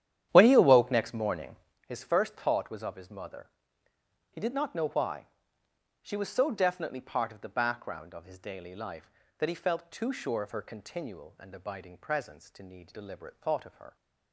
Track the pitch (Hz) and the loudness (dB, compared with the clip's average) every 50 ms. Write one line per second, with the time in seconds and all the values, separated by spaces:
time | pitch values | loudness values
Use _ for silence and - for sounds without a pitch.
0 | _ _ _ _ _ _ - 180 214 240 269 247 180 139 131 123 120 - 127 117 | _ _ _ _ _ _ 10 10 10 12 8 8 10 10 8 8 8 6 2 0
1 | - - - 113 110 104 92 82 71 65 - - _ _ _ _ _ _ 123 - | 0 0 -6 -4 -2 -2 -2 -4 -8 -12 -16 -20 _ _ _ _ _ _ -12 -12
2 | - - 175 185 208 - - - - 147 120 101 - - 113 101 110 101 95 95 | -4 0 2 2 2 0 -6 -4 -2 0 0 0 -2 -6 -10 -8 -8 -10 -10 -10
3 | 92 92 104 98 90 85 - 58 50 _ _ _ _ _ _ _ _ _ _ _ | -16 -14 -12 -12 -12 -12 -12 -16 -18 _ _ _ _ _ _ _ _ _ _ _
4 | _ _ _ _ _ _ _ 160 170 240 262 277 302 - - 175 160 147 - 151 | _ _ _ _ _ _ _ -6 -6 -4 -2 -4 -4 -4 -2 -4 -4 0 0 -2
5 | 131 95 76 69 58 _ _ _ _ _ _ _ _ _ _ _ _ _ _ _ | -2 -2 -4 -10 -14 _ _ _ _ _ _ _ _ _ _ _ _ _ _ _
6 | _ - 208 202 202 - - - 262 320 226 - 190 180 175 - 170 - - 131 | _ -8 -6 -6 -6 -2 2 2 2 2 2 2 2 0 2 -2 -8 -8 -8 -10
7 | - - - 127 117 107 110 104 - 101 - 123 120 120 120 - - - 87 80 | -12 -4 -2 -2 -2 -2 -6 -14 -16 -6 -2 0 0 0 0 -4 -8 -10 -10 -10
8 | 80 85 87 85 90 92 92 92 - 107 95 92 87 90 92 101 110 101 87 78 | -12 -14 -16 -16 -14 -16 -20 -14 -12 -12 -10 -10 -12 -12 -10 -10 -10 -10 -10 -12
9 | - _ _ _ _ _ _ _ 156 156 170 - - 185 170 165 - _ - - | -16 _ _ _ _ _ _ _ -4 -4 -4 -2 -2 -2 -2 -2 -6 _ -8 -4
10 | 226 262 254 - - 139 117 107 104 - - 107 - - 117 104 - - - 175 | -4 -4 -4 -4 -4 -2 -2 -2 -4 -4 -6 -10 -8 -8 -14 -14 -14 -10 -10 -8
11 | 160 120 95 78 73 78 98 - - 95 92 92 92 104 98 98 90 90 90 - | -8 -8 -10 -12 -16 -18 -18 -20 -18 -16 -16 -12 -10 -10 -10 -8 -12 -14 -18 -18
12 | - - 151 147 127 - 73 73 - - _ - 98 92 92 90 85 - - 107 | -6 -4 -4 -4 -4 -8 -18 -20 -20 -20 _ -18 -16 -16 -16 -18 -18 -16 -14 -14
13 | 101 98 92 87 82 78 _ _ - 156 156 135 - - _ - - - _ _ | -12 -12 -12 -12 -14 -18 _ _ -4 -4 -4 -4 -4 -12 _ -18 -20 -20 _ _
14 | _ _ _ _ _ _ | _ _ _ _ _ _